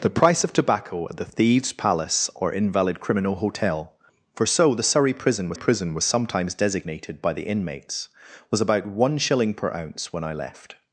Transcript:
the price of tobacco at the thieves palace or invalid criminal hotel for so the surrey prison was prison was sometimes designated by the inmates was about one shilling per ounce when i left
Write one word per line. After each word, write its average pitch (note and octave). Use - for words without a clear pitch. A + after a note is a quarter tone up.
the -
price E3+
of F3
tobacco G#2+
at -
the F2
thieves A#2+
palace E2+
or F2
invalid F#2+
criminal G2
hotel F2
for -
so D#3
the A2
surrey C#3
prison G#2
was E2
prison F#2+
was D#2+
sometimes F#2+
designated E2+
by E2+
the D#2+
inmates F2
was G#2+
about G#2
one A#2+
shilling A#2+
per -
ounce E2
when E2
i D#2+
left -